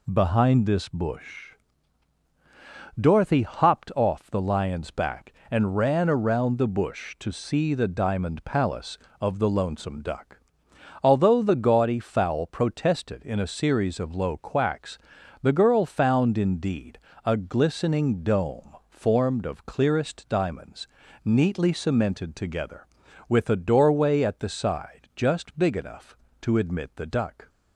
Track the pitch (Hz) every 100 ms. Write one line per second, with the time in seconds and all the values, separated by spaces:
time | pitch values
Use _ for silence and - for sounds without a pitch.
0 | - 98 92 107 127 131 104 98 - 85
1 | 82 60 - - - _ _ _ _ _
2 | _ _ _ _ _ - - - - -
3 | 135 208 190 147 113 - 165 160 - -
4 | 110 78 _ 101 95 98 95 87 78 -
5 | 78 62 - _ - 113 101 98 123 160
6 | 175 143 110 117 123 123 123 98 87 -
7 | - - 110 - - 147 156 135 110 90
8 | 95 95 90 78 - 143 117 60 - -
9 | _ _ 104 98 107 101 90 78 - 73
10 | 76 69 - - _ _ _ - - -
11 | 135 135 190 240 208 147 113 117 117 120
12 | - 117 90 78 85 - 120 - 165 175
13 | - - - 107 92 - 151 127 98 85
14 | 85 90 92 78 - 143 113 71 - -
15 | _ - - - 131 143 220 233 175 -
16 | 131 127 120 107 98 90 95 82 62 -
17 | _ - - 113 90 117 156 - 170 151
18 | 147 95 82 101 80 62 - - _ _
19 | 117 113 127 127 87 71 - - 143 156
20 | 151 - - 104 92 80 - - - _
21 | - - 107 117 175 196 175 165 - 131
22 | 104 92 87 - 92 80 71 - - _
23 | _ - - 117 - 101 87 120 147 147
24 | 147 147 120 - 104 - 107 80 - -
25 | _ - 123 170 - 147 175 98 - -
26 | - _ _ _ 123 113 90 87 71 -
27 | 82 120 80 - - _ _